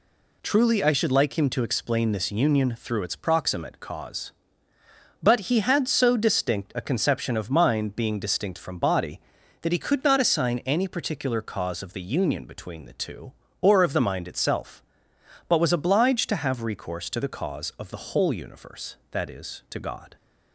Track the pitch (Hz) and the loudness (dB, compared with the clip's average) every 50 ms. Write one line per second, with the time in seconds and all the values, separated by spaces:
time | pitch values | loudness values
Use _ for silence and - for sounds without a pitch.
0 | _ _ _ _ _ _ _ _ - - - 214 240 233 233 202 135 151 147 - | _ _ _ _ _ _ _ _ -6 2 4 4 4 4 2 2 2 2 2 2
1 | - 143 127 135 147 139 - - 151 131 - 131 120 110 - - - - 117 117 | 2 4 4 4 4 4 2 0 0 2 2 0 -2 0 -2 -6 -2 0 0 2
2 | 117 113 104 95 - - 104 107 131 151 147 139 135 127 117 - - - 120 110 | 2 2 0 0 -2 -4 0 0 2 4 4 4 2 2 -2 -4 -4 -4 -2 -2
3 | 92 90 - _ - - 160 165 - - - 90 78 65 - _ - - 85 78 | -2 -4 -8 _ 0 2 2 2 2 -2 -4 -4 -6 -8 -12 _ -10 -8 -8 -8
4 | 71 58 - - - - _ _ _ _ _ _ _ _ _ _ _ - - - | -8 -10 -10 -12 -12 -12 _ _ _ _ _ _ _ _ _ _ _ -20 -20 -20
5 | - _ _ _ - 190 240 214 190 - 247 220 185 214 269 294 254 - - - | -20 _ _ _ 4 4 4 4 2 2 2 2 4 4 2 2 2 0 2 4
6 | 254 240 247 226 208 220 - - - - 110 101 - _ - 117 - - 135 110 | 4 4 4 4 2 2 2 2 0 0 -2 -2 -4 _ -8 -6 -2 -2 -2 0
7 | - 147 135 - - - 120 113 104 107 135 160 175 139 113 110 107 104 - - | 2 0 0 0 0 -2 -2 -2 -2 0 2 4 4 4 2 0 -2 -2 -2 -2
8 | 117 107 107 104 101 101 - - - 95 90 - - - 92 87 - 151 175 147 | 0 0 0 -2 -2 -4 -4 -4 -4 -6 -8 -8 -10 -10 -6 -2 0 2 2 0
9 | 92 76 78 - _ _ _ _ _ _ _ _ - - 180 170 - - 285 269 | 0 -2 -8 -12 _ _ _ _ _ _ _ _ -2 -2 -2 -2 0 0 -2 2
10 | - 285 269 262 254 - - 165 131 123 120 127 - 127 143 170 190 185 - 175 | 2 2 2 4 2 0 0 0 0 0 0 -2 -2 0 0 0 0 -2 -4 -8
11 | - - 156 - - 135 117 110 - - - 101 90 90 87 - - 90 - 95 | -6 -6 -8 -4 -4 -2 -2 -2 -4 -4 -4 -4 -2 -2 -4 -6 -10 -10 -10 -10
12 | 90 90 120 170 196 160 107 78 62 58 69 - - 92 85 80 69 58 - - | -6 -2 0 0 2 2 0 -2 -6 -12 -14 -12 -12 -10 -10 -10 -12 -16 -10 -10
13 | - - 71 - 76 127 - _ _ _ _ _ - 196 208 190 180 147 139 156 | -10 -10 -8 -12 -12 -14 -16 _ _ _ _ _ 4 6 6 6 4 4 2 2
14 | 120 101 95 92 87 87 - - - 175 127 78 - - - - _ _ _ _ | 2 2 0 -2 -6 -6 -6 -2 0 0 0 -2 -4 -8 -20 -20 _ _ _ _
15 | _ _ _ _ _ - - - _ _ 175 160 170 147 175 156 143 175 196 214 | _ _ _ _ _ -20 -20 -20 _ _ 2 4 4 2 2 0 2 2 4 4
16 | 240 262 269 220 - - 208 151 135 131 131 120 117 113 104 - - - 85 85 | 4 4 2 0 0 -2 -4 -2 0 -2 -2 0 -2 -4 -4 -4 -6 -8 -8 -6
17 | - - - 117 113 - - - 92 73 71 73 - - - - - 92 - - | -6 -6 -4 -4 -4 -4 -4 -6 -6 -6 -4 -6 -8 -10 -8 -10 -10 -10 -10 -12
18 | - - - - 190 170 120 87 69 50 50 - - - - - - - - _ | -12 -4 0 0 2 2 0 -4 -6 -10 -14 -16 -18 -18 -14 -14 -14 -14 -14 _
19 | _ _ - 101 87 76 67 67 - - - - _ _ - - 80 80 60 - | _ _ -6 -4 -4 -4 -8 -12 -12 -14 -14 -16 _ _ -10 -8 -6 -6 -8 -8
20 | - - - _ _ _ _ _ _ _ | -14 -20 -20 _ _ _ _ _ _ _